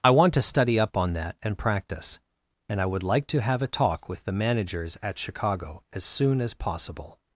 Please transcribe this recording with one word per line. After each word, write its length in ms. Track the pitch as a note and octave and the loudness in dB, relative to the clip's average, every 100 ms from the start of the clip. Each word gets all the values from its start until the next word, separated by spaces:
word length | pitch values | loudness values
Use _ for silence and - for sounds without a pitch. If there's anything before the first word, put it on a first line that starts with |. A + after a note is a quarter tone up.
I 60 | B2+ | 6
want 240 | C3 F3+ | 6 6
to 80 | D3 | 4
study 380 | - D3 A#2+ A2 | 2 2 2 2
up 180 | G#2+ G2 | 2 0
on 160 | F2+ | 0
that 240 | E2+ E2 - | -2 -4 -4
and 140 | A2 G2+ | -6 -2
practice, 600 | A2+ G2+ - - - - _ _ _ _ - | 0 0 -4 -10 -8 -12 _ _ _ _ -6
and 140 | G2+ | -2
I 60 | F#2+ | 0
would 160 | F#2+ | 0
like 240 | F#2 A#2+ C#3+ | 0 0 2
to 140 | D3 | 0
have 200 | A2+ B2+ | 0 -2
a 60 | C3+ | -2
talk 420 | - B2 E2 - | 2 0 0 -6
with 160 | F2+ | -8
the 60 | - | -4
managers 680 | G2 A2 A#2+ F#2 F2 E2 - | 0 0 0 0 -4 -6 -6
at 160 | G#2 - | -6 -6
Chicago 640 | - - A2 F#2+ D2+ E2 _ | -8 -2 -2 -2 -6 -12 _
as 100 | G2+ | -4
soon 380 | - - C#3 C3 | -2 2 2 2
as 140 | A#2+ | 0
possible." 680 | - - E2+ - - - - _ | -4 -4 -4 -6 -8 -14 -20 _